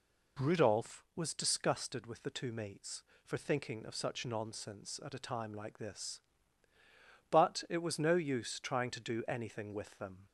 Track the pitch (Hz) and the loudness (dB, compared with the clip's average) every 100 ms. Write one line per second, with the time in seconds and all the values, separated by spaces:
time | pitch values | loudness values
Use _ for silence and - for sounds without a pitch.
0 | _ _ _ - 131 170 127 107 - - | _ _ _ -2 2 8 8 6 0 -14
1 | _ - 160 - - - - 139 - 123 | _ -6 -4 -2 0 2 2 2 -2 -6
2 | 113 110 143 - 127 113 104 95 - - | -8 -8 -6 -4 -4 -4 -6 -8 -12 -12
3 | _ - - 147 - 147 - 110 - - | _ -20 -6 -4 0 0 0 -8 -6 -4
4 | 139 - 131 110 113 - - 101 117 - | -4 -4 -2 -2 -4 -8 -10 -10 -10 -10
5 | - 127 - 120 110 104 107 - 107 92 | -8 -10 -4 -4 -4 -6 -10 -8 -10 -8
6 | - - _ _ _ _ _ _ - - | -10 -10 _ _ _ _ _ _ -20 -20
7 | - - _ 160 180 - - 170 170 143 | -20 -20 _ 8 8 4 -2 -2 0 2
8 | 156 175 147 127 107 - - 131 123 117 | 4 4 4 0 -2 -8 -2 0 0 -4
9 | 110 113 - 127 110 - 104 104 95 - | -2 -2 0 -4 -4 -6 -6 -6 -6 -8
10 | 101 95 98 | -10 -10 -18